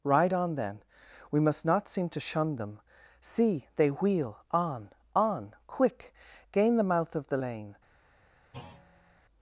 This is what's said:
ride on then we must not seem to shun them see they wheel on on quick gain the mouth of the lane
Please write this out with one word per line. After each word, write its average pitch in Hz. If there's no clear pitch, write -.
ride 156
on 175
then 107
we 147
must 151
not 180
seem 180
to 156
shun 156
them 107
see 214
they 151
wheel 147
on 143
on 175
quick -
gain 226
the 220
mouth 170
of 147
the 139
lane 113